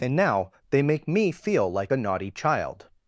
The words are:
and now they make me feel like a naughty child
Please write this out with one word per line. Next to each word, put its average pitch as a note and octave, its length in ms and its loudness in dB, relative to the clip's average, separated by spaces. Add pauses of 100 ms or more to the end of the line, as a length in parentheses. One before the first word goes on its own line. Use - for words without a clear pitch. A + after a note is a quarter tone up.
and B2+ 140 -2
now A#2 360 2 (200)
they C#3 100 4
make D3+ 260 0
me F#3 240 2
feel C3+ 400 0
like G2 220 -2
a C3+ 60 2
naughty G2 340 -4
child A2 580 -4 (180)